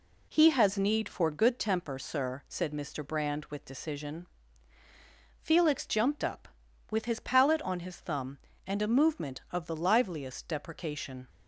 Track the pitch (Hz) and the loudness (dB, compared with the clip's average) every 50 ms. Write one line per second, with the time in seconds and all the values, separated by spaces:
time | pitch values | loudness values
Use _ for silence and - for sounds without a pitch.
0 | _ _ _ _ _ _ - - 302 320 294 277 220 196 - 196 196 202 220 220 | _ _ _ _ _ _ 4 6 6 6 8 6 4 4 4 2 2 2 2 0
1 | 214 - - - 175 160 151 - 214 247 247 - - 220 190 175 - - 135 135 | -2 -4 -2 0 0 0 2 4 2 2 2 2 0 0 0 0 -2 -4 -8 -8
2 | - - - 151 131 127 127 139 _ _ - - 175 147 147 147 143 - - - | -8 -4 -2 -2 -2 -2 -4 -6 _ _ -4 -2 -2 -2 -2 -4 -6 -6 -8 -10
3 | 143 - 156 151 151 147 147 151 147 - 151 139 _ - 139 - - 160 147 143 | -6 -4 -2 -2 0 0 -2 -4 -4 -6 -10 -10 _ -10 -12 -8 -6 -6 -6 -6
4 | 151 147 151 165 175 _ _ _ _ _ _ - _ - - - - - - - | -6 -8 -8 -8 -10 _ _ _ _ _ _ -20 _ -20 -20 -20 -20 -20 -20 -20
5 | - - - - - _ _ _ _ - 320 339 349 320 269 - - - - 220 | -20 -20 -20 -20 -20 _ _ _ _ 2 4 4 6 4 2 0 -4 -4 0 2
6 | 220 277 294 - - 123 - - _ - - _ _ - _ _ _ - 214 220 | 2 2 0 0 -4 -4 -4 -6 _ -20 -20 _ _ -20 _ _ _ -4 -4 -4
7 | - 240 233 - _ - 247 262 269 294 320 311 - 190 185 175 170 185 175 - | -2 -2 -4 -4 _ 2 4 4 4 4 2 0 0 -4 -4 -4 -6 -8 -12 -10
8 | - - 156 143 127 131 143 - - - - _ _ - 196 202 214 208 233 262 | -6 -4 -4 -4 -4 -6 -10 -12 -18 -20 -20 _ _ -6 -2 -2 0 2 4 4
9 | 302 320 302 - 165 139 131 - - _ - 175 160 - 165 156 165 185 214 240 | 4 4 2 0 -6 -6 -6 -10 -10 _ -6 -6 -4 -4 -6 -2 2 2 4 2
10 | 247 196 170 151 139 131 - - - - 165 143 - - 156 - - 160 147 - | 2 0 -4 -6 -8 -8 -10 -12 -6 -6 -6 -6 -4 -8 -10 -6 -6 -6 -6 -6
11 | - - 131 127 123 - _ _ - | -8 -8 -10 -12 -12 -14 _ _ -20